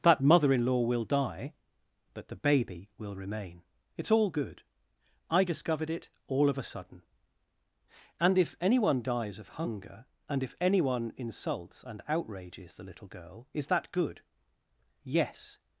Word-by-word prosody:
That 170 -5 +7
mother 145 0 +7
in 125 -3 +3
law 125 0 +2
will 120 -1 +1
die; 140 - -1 0.6
but - - -11
the - - -9
baby 115 -10 +1
will 100 -2 -8
remain. 95 -3 -8 0.4
It's - - -4
all 220 -3 +5
good. 145 -3 -4 0.7
I 180 +4 +5
discovered 160 -3 -2
it 165 - -6 0.2
all 140 +2 +3
of 140 - -1
a 135 - -3
sudden." 90 -3 -10 1.2
"And 180 +3 +5
if 180 -3 +3
anyone 190 - +3
dies 115 -5 -2
of 110 - -15
hunger, 115 - -7 0.2
and 140 -2 -1
if 130 -1 -5
anyone 140 - +2
insults 115 -7 -5
and 105 - -11
outrages 95 - -5
the - - -15
little 95 +2 -14
girl, 95 +8 -15
is 150 -2 -3
that 180 0 +1
good?" 175 -4 -2 0.8
"Yes! - - -2
130 Hz, 150 wpm, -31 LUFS, 105-160 Hz, 1.2 s, That